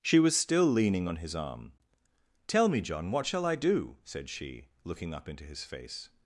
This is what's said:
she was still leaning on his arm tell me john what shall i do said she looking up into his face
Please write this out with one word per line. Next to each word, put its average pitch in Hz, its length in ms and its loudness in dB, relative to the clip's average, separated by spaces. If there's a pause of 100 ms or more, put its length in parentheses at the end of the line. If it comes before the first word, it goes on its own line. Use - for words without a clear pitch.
she - 180 6
was 160 160 6
still 175 300 4
leaning 104 420 4
on 85 120 -4
his 80 180 -8
arm 64 380 -8 (760)
tell 220 220 4
me 131 120 2
john 85 300 -4
what 135 160 0
shall 180 200 -2
i 165 100 0
do 135 480 0
said 71 260 -10
she 64 380 -12 (160)
looking 85 300 -6
up 73 140 -10
into 76 160 -12
his 73 200 -12
face - 460 -12 (160)